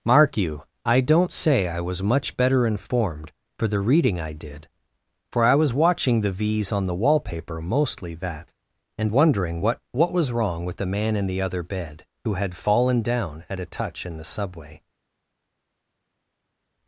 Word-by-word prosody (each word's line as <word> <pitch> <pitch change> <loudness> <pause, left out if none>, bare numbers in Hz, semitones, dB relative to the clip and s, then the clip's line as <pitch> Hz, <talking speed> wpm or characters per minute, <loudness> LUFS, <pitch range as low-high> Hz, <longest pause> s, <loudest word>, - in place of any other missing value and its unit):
Mark 145 +5 +6
you, 80 -7 -2 0.2
I 120 +2 +4
don't 155 +7 +3
say 135 - +5
I 85 0 -4
was 90 +2 -3
much 120 +8 0
better 125 0 +3
informed 105 -8 -2 0.3
for 115 - +1
the 105 -1 -1
reading 120 - +2
I 80 -1 -6
did, 75 0 -13 0.6
for 120 -1 +2
I 125 - +6
was 145 -3 +3
watching 145 -7 +3
the 100 -1 0
V's 105 +1 -1
on 100 -2 0
the 90 -1 -2
wallpaper 90 - -1
mostly 95 - -1
that, 85 -1 -8 0.5
and 110 0 -1
wondering 100 - +2
what 110 +6 0
what 165 +7 +2
was 165 -8 +1
wrong 95 -8 -2
with 90 - -6
the 100 - -3
man 105 +4 -1
in 100 -1 -1
the 95 0 -3
other 90 -2 -3
bed 85 -4 -8 0.2
who 105 - -1
had 95 -2 -3
fallen 120 +6 +2
down 105 -9 -3
at 95 - -6
a 90 - -5
touch 85 - -6
in 85 -3 -8
the 80 - -10
subway. 85 -6 -4
100 Hz, 175 wpm, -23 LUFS, 85-125 Hz, 0.6 s, Mark